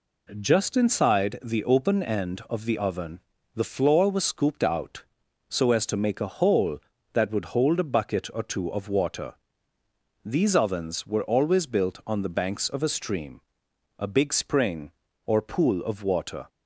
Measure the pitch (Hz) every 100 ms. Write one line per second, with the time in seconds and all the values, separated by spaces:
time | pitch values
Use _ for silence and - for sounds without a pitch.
0 | _ _ - 107 101 175 - 254 240 -
1 | 131 104 101 - 117 110 - 131 131 202
2 | 180 107 90 92 - 113 113 113 101 87
3 | 82 85 _ _ _ 110 113 - 143 156
4 | 196 190 - - 147 - 92 82 69 -
5 | _ _ _ _ _ - 127 117 - 101
6 | 104 98 101 - 185 165 92 73 _ _
7 | _ 117 107 107 87 120 135 170 156 120
8 | - 101 - 113 107 107 87 104 98 101
9 | 87 - 67 - _ _ _ _ _ _
10 | _ _ 104 135 208 185 107 90 82 82
11 | - 107 - 120 151 185 151 110 92 -
12 | - 107 95 87 92 101 - 139 143 -
13 | - 95 71 62 _ _ _ _ _ -
14 | 101 101 143 - - 143 117 82 73 _
15 | _ _ - 107 - - 147 90 92 101
16 | 98 87 - 71 67 _